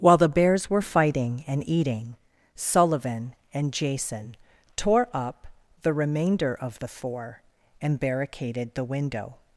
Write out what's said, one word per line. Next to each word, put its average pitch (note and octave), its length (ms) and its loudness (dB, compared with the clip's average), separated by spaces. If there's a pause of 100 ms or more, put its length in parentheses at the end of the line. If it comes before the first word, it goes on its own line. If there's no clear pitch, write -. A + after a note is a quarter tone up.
While F3 160 10
the D#3+ 120 4
bears F3+ 380 2
were G3+ 140 0
fighting D3 680 0
and C#3 200 -4
eating, B2 460 -2 (400)
Sullivan B2+ 800 0 (180)
and C#3+ 200 -2
Jason B2 640 -6 (400)
tore A3+ 360 2
up B2 360 -6 (340)
the D#3+ 100 2
remainder D3+ 640 0
of B2 220 -10
the B2 80 -8
four B2 560 -10 (400)
and D3 160 0
barricaded B2+ 800 -4
the C3 80 -4
window. B2+ 540 -6 (200)